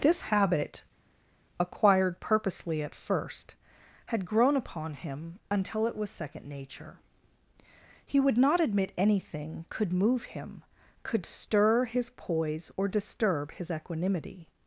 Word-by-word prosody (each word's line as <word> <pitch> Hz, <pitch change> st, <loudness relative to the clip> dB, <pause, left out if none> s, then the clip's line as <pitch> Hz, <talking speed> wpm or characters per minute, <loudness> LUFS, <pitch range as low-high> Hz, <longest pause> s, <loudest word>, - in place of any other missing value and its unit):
This 335 Hz, +5 st, +5 dB
habit, 200 Hz, -7 st, +1 dB, 0.8 s
acquired 185 Hz, 0 st, +4 dB
purposely 190 Hz, -7 st, 0 dB
at 150 Hz, -, -6 dB
first, -, -, -3 dB, 0.5 s
had 225 Hz, -5 st, -2 dB
grown 235 Hz, +9 st, +4 dB
upon 160 Hz, -, -4 dB
him 155 Hz, -, -9 dB
until 210 Hz, +3 st, 0 dB
it 230 Hz, -, -3 dB
was 210 Hz, -2 st, -2 dB
second 155 Hz, -4 st, -8 dB
nature. 140 Hz, -1 st, -11 dB, 1.1 s
He 280 Hz, -1 st, +3 dB
would 270 Hz, -4 st, +3 dB
not 295 Hz, +7 st, +6 dB
admit 200 Hz, -9 st, +1 dB
anything 170 Hz, -5 st, 0 dB
could 210 Hz, -5 st, -2 dB
move 230 Hz, +7 st, +2 dB
him, -, -, -10 dB, 0.4 s
could -, -, -1 dB
stir 220 Hz, +3 st, +3 dB
his 245 Hz, +1 st, -1 dB
poise 160 Hz, -1 st, -3 dB
or 195 Hz, +1 st, +1 dB
disturb 195 Hz, -7 st, 0 dB
his 175 Hz, -1 st, -7 dB
equanimity. 170 Hz, +1 st, -3 dB
195 Hz, 125 wpm, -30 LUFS, 165-220 Hz, 1.1 s, not